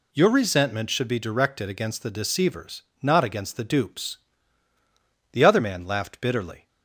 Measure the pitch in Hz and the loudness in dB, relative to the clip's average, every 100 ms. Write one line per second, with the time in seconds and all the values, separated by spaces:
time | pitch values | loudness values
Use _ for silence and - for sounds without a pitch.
0 | _ - 190 269 226 147 139 110 110 - | _ 4 4 4 2 2 2 -2 -4 -4
1 | 120 123 110 110 139 - 98 98 110 - | -2 -4 -2 0 0 -2 -8 -6 -6 -6
2 | 113 104 104 - 185 82 - - _ _ | -8 -6 -4 0 0 -2 -16 -18 _ _
3 | 135 165 120 104 98 - 113 147 101 - | 2 2 2 -4 -8 -10 -2 0 -2 -8
4 | - - _ _ _ _ _ _ _ _ | -12 -12 _ _ _ _ _ _ _ _
5 | _ _ _ 113 165 214 110 90 87 101 | _ _ _ 6 6 6 0 -6 -4 -4
6 | 98 - 123 120 90 - _ _ | -4 -4 -4 -2 -6 -14 _ _